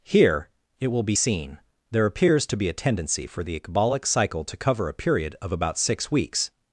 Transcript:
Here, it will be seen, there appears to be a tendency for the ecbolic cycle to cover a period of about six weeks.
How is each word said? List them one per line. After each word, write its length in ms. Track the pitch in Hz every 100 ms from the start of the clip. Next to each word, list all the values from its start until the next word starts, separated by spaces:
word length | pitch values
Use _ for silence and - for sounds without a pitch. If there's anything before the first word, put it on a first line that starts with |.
Here, 460 | - 202 127 76 - _ _ _
it 80 | 131
will 160 | 120
be 120 | 107
seen, 460 | 104 135 92 71 69 _ _ _
there 140 | 110
appears 420 | 107 - 180 151 -
to 100 | 104
be 120 | 95
a 100 | -
tendency 480 | 135 98 80 - 64
for 160 | -
the 160 | 87 82
ecbolic 460 | - 90 113 135
cycle 400 | - 127 101 82
to 120 | 76 -
cover 300 | 135 113 82
a 60 |
period 420 | - 170 120 78 -
of 100 | 92
about 260 | 85 82 -
six 320 | - - -
weeks. 420 | 147 85 - - _ _